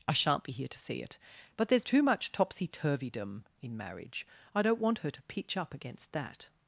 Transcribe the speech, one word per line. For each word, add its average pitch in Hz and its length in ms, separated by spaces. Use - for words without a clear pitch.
I 156 60
shan't 147 300
be - 80
here 127 160
to - 100
see - 240
it, - 160
but 220 120
there's 254 160
too 285 200
much 269 280
topsy - 360
turvydom 117 760
in 117 160
marriage; 90 500
I 208 80
don't 226 200
want 220 180
her 147 120
to - 120
pitch - 340
up 175 160
against - 400
that." - 360